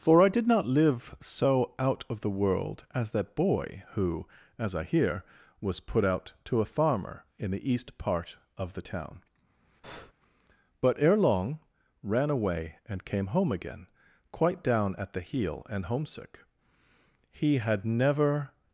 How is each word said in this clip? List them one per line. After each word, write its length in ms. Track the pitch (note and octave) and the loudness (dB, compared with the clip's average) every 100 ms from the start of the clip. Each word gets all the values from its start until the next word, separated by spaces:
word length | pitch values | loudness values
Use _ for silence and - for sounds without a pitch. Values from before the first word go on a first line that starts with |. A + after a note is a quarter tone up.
For 180 | - E3 | 8 8
I 100 | F#3+ | 8
did 180 | A#3 A3+ | 4 2
not 180 | A3 | 2
live 500 | G2+ C3+ D#3 A#2+ - - | 4 4 4 2 -8 -12
so 560 | - - C#3+ C3 - - | -8 0 2 4 0 0
out 280 | C3 - - | -2 -2 -6
of 120 | G#2+ | -6
the 160 | G#2+ G2 | -4 0
world 500 | G2 F#2 G2 G#2 - | 2 2 -2 -8 -6
as 220 | C3 A2+ | -4 -2
that 240 | G#2+ G2 | -2 -4
boy 480 | - F3+ G#2+ - F#2 - | -2 0 0 -4 -12 -8
who, 380 | - F#2 E2 - - _ - | -2 0 -2 -8 -20 _ -8
as 160 | A2 | -4
I 100 | F2+ | -4
hear, 400 | D#2+ E3 G#2+ D2 - - - _ | 0 2 2 0 -10 -20 -20 _
was 260 | G2+ F2+ - | -6 -6 -2
put 160 | A#2 | 0
out 280 | G2 F#2 - _ | 2 0 -6 _
to 140 | - A#2+ | -4 -2
a 120 | G#2 | 0
farmer 540 | - D#3 A2 - - _ _ | 0 0 0 -4 -14 _ _
in 140 | G2 | -4
the 200 | G2 C3+ | -4 -2
east 280 | B2 - - | -2 -4 -8
part 380 | - E2+ E2+ - _ - | -2 -2 -4 -18 _ -10
of 160 | F#2 | -8
the 80 | F2+ | -8
town, 400 | - F2+ D2+ F#2 _ _ _ _ _ _ - - - _ _ _ _ _ _ _ | -8 -10 -10 -16 _ _ _ _ _ _ -20 -18 -20 _ _ _ _ _ _ _
but 180 | B2+ A#2+ | 0 4
ere 180 | D3+ G#3+ | 4 6
long 440 | E3 F#2+ G2+ D#3 _ _ _ _ | 4 2 0 -6 _ _ _ _
ran 260 | G#2+ A2+ D3 | -2 0 0
away 520 | C#3 G2+ E2+ D#2+ - | 0 0 -2 -6 -12
and 200 | - F#2+ | -10 -10
came 220 | - G2+ G2 | -4 -4 0
home 260 | C3 F#3 | 0 0
again, 340 | F#2 - - - _ _ _ _ | -2 -6 -14 -18 _ _ _ _
quite 320 | - E3 F#3 | -2 -2 0
down 320 | C3 A2+ G2+ F#2 | 0 0 0 -4
at 160 | G2 | -8
the 80 | F#2 | -8
heel 440 | F2 C#3 F2+ C#2+ - | -6 -4 -2 -4 -8
and 160 | G2+ | -8
homesick. 580 | F2 A#2+ D#3 - - - _ _ _ _ _ _ _ _ _ | -4 -6 -6 -12 -16 -20 _ _ _ _ _ _ _ _ _
He 280 | - D3+ C#3 | -2 0 2
had 280 | A2 G#2+ | 0 -2
never 720 | A2 A#2 C3+ C#3+ D3 C#3+ C#3 _ _ | 0 2 2 2 2 0 -4 _ _